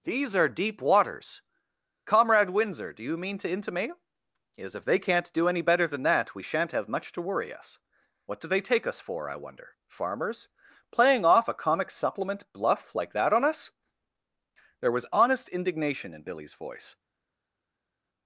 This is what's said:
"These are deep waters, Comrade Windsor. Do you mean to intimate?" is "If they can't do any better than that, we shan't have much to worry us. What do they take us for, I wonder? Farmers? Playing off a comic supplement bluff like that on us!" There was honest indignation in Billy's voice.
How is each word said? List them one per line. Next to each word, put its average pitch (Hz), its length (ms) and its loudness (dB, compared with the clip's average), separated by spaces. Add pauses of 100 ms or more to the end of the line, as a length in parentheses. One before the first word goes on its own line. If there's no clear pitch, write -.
"These 233 320 -2
are 165 140 4
deep 110 320 -4
waters, 139 600 2 (640)
Comrade 220 440 6
Windsor. 180 420 -2
Do 107 120 -14
you 151 140 -4
mean 190 200 -8
to 185 120 -6
intimate?" 190 420 -4 (680)
is 98 160 -8
"If 101 100 -8
they 160 140 2
can't 175 340 0
do 170 160 2
any 175 140 0
better 170 260 4
than 143 160 -6
that, 147 300 2
we 98 80 -10
shan't 156 300 -2
have 107 180 -2
much 123 220 -4
to - 100 -8
worry 170 320 -4
us. - 260 -16 (460)
What 104 140 -8
do - 80 -12
they 190 140 0
take 240 260 0
us - 120 -6
for, 80 300 -8
I 71 60 -8
wonder? 69 400 -16 (120)
Farmers? 117 640 -6 (400)
Playing 247 340 4
off 185 240 6
a - 60 -2
comic 170 380 0
supplement 190 600 -4
bluff 113 440 0
like 87 160 -2
that 113 200 2
on 233 120 4
us!" 311 280 -2 (1080)
There 120 120 0
was 120 180 -2
honest 240 380 2
indignation 156 680 -4
in 76 80 -18
Billy's 78 320 -10
voice. - 400 -12 (1300)